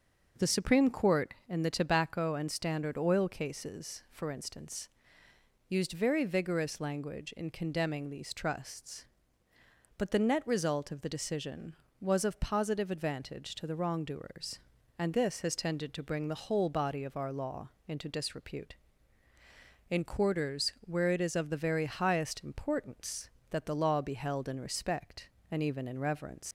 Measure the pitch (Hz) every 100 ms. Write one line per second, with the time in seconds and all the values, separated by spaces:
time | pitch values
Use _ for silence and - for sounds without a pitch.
0 | _ _ _ - 175 - - 262 269 -
1 | 208 156 - - - 175 165 - 160 165
2 | 165 - 165 151 151 - 170 156 151 143
3 | 165 190 185 - 147 139 156 175 160 -
4 | - - 156 135 - - 151 - - _
5 | _ - - _ _ _ _ 185 180 165
6 | 226 311 226 185 180 170 156 - 147 147
7 | 147 139 151 - 165 - 160 160 160 147
8 | 143 143 - - 160 - 135 - - -
9 | - _ _ _ _ _ - _ _ -
10 | 202 202 220 294 240 226 160 147 147 143
11 | 151 151 - 156 143 147 170 - _ _
12 | 190 190 208 - - 208 214 208 190 175
13 | 160 135 131 131 139 - 156 160 175 165
14 | 151 139 - - - - _ _ _ -
15 | 170 190 226 - 170 - 165 151 147 -
16 | 143 151 151 156 - 214 175 151 139 143
17 | 139 139 135 135 131 135 - _ - 147
18 | 151 151 - - - 143 - - _ _
19 | _ _ _ _ - - - - _ 175
20 | 165 - 202 175 143 143 - - - 170
21 | 175 180 175 170 151 151 160 160 151 -
22 | 185 170 156 - 147 - - 302 - -
23 | - - - - _ 160 - 151 156 151
24 | 143 135 143 139 135 131 123 - - 160
25 | - - - _ _ 160 151 135 127 127
26 | 143 147 143 - -